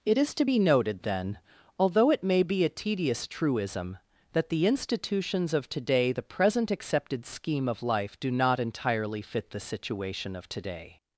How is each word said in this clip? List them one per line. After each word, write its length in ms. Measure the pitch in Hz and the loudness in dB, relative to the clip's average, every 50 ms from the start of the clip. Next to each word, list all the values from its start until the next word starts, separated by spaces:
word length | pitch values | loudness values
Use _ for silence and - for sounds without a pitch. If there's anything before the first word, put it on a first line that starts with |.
| _ | _
It 160 | 220 220 | 2 4
is 160 | 254 285 - - | 4 2 0 2
to 100 | - | 0
be 160 | 294 269 262 226 | 0 2 4 4
noted 460 | 196 175 147 127 110 107 101 92 - | 6 6 6 4 4 2 -4 -4 -2
then, 340 | 107 98 92 92 95 104 - _ _ - - _ _ _ - | -2 -2 0 -2 -4 -6 -8 _ _ -20 -20 _ _ _ 0
although 320 | 190 190 170 - 240 285 | 0 4 4 4 4 4
it 120 | 311 - | 4 2
may 200 | - 190 185 185 | 2 2 4 4
be 220 | 185 165 202 190 175 | 2 2 2 0 0
a 40 | 151 | 0
tedious 580 | _ - - 208 214 185 175 135 117 - - | _ -4 -4 -4 -2 0 0 0 0 -2 -4
truism, 680 | - - - 160 147 127 110 98 98 - 98 87 90 92 - _ _ _ _ _ _ | -12 -4 0 0 2 2 0 -2 -2 -4 -6 -6 -6 -8 -12 _ _ _ _ _ _
that 180 | - 160 160 _ | -2 -2 -2 _
the 160 | 170 156 160 | 0 2 2
institutions 880 | 208 269 269 - - 247 - - - 202 196 185 - - 185 180 156 160 | 2 2 0 0 -4 -4 -4 -2 -2 -2 -2 -2 -2 -2 -2 0 0 0
of 160 | 147 123 - | -2 -2 -2
today 420 | - 151 120 139 135 127 123 127 | -8 -6 0 2 2 4 4 2
the 120 | 123 - | 0 -2
present 500 | - _ - - 185 214 208 240 233 - | -6 _ -2 2 2 2 4 2 -2 -2
accepted 520 | 202 - - - - 143 - _ 139 123 117 | -4 -6 -4 -2 -2 -2 -2 _ -8 -8 -8
scheme 440 | - - - - 165 151 139 131 123 | -12 -16 -10 -4 -4 -2 0 0 -2
of 140 | 113 - | -2 -2
life 360 | 120 120 113 104 101 101 - _ | -2 0 0 0 -2 -4 -8 _
do 140 | - 131 | -4 -2
not 260 | 123 127 131 127 127 131 | 0 2 2 2 2 2
entirely 640 | 120 117 - - - 131 117 110 110 107 110 107 | -2 -4 -6 -4 -2 0 0 0 -2 -4 -4 -6
fit 280 | 101 - - 117 - _ | -8 -4 -4 -6 -4 _
the 100 | - 101 | -12 -12
situation 760 | - - - 101 - - 113 98 98 95 95 - - 98 95 | -8 -8 -8 -8 -6 -6 -4 -4 -4 -6 -6 -6 -8 -8 -8
of 140 | 90 - _ | -8 -10 _
today. 520 | - 107 87 98 87 82 82 - - _ _ _ _ | -12 -8 -8 -8 -10 -10 -12 -16 -20 _ _ _ _